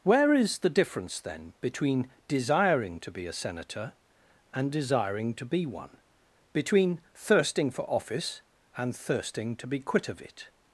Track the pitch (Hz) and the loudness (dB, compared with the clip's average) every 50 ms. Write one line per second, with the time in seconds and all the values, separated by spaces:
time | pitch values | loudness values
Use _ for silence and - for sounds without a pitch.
0 | _ 180 226 277 294 294 302 277 233 190 - - - 175 147 196 165 - - - | _ 6 6 6 6 6 6 6 4 2 0 0 0 2 4 4 2 2 -2 -8
1 | 92 85 - - - 92 78 80 80 82 - _ - 123 - - 151 139 135 131 | -8 -8 -10 -10 -10 -10 -12 -10 -14 -16 -12 _ -6 -6 -2 0 0 0 0 0
2 | 123 127 - _ _ - 147 131 123 120 147 170 202 190 165 131 110 90 85 82 | -2 -4 -10 _ _ -4 -2 -2 2 2 4 4 6 4 4 2 0 -4 -8 -10
3 | - - 85 92 90 85 80 - - 104 87 82 80 - - 104 107 131 - _ | -12 -12 -10 -8 -8 -6 -8 -6 -6 -6 -6 -6 -10 -10 -8 -8 -8 -10 -12 _
4 | _ _ _ _ _ _ _ _ _ _ - 131 135 139 143 156 139 123 135 123 | _ _ _ _ _ _ _ _ _ _ -4 -4 -4 -2 -2 -4 0 2 2 2
5 | 104 98 101 107 113 117 117 - 123 120 170 180 175 139 98 80 69 - - _ | 2 0 -2 -2 -4 -4 -4 -6 -6 -4 -2 -2 -2 -4 -6 -10 -12 -14 -18 _
6 | _ _ _ _ _ _ _ _ _ _ _ 151 143 - 214 196 190 180 175 - | _ _ _ _ _ _ _ _ _ _ _ -4 0 4 4 4 4 4 0 -2
7 | _ _ _ - - - 214 180 156 - - - 156 127 - - - - 127 117 | _ _ _ -16 2 6 6 6 6 2 0 0 0 0 0 -4 -4 0 -2 -2
8 | - - 110 147 - - - - _ _ _ _ _ _ _ - 123 123 117 - | -2 -2 -6 -4 -4 -6 -10 -12 _ _ _ _ _ _ _ -6 -4 -4 -4 -6
9 | - - 143 107 - - - 120 110 117 117 - - 127 139 135 135 - - 202 | -2 -2 -2 -2 -2 -4 -8 -6 -6 -6 -6 -8 -6 -6 -6 -6 -4 0 0 0
10 | - - 98 - - - _ - - - _ _ _ _ | 0 -2 -10 -10 -14 -20 _ -18 -20 -20 _ _ _ _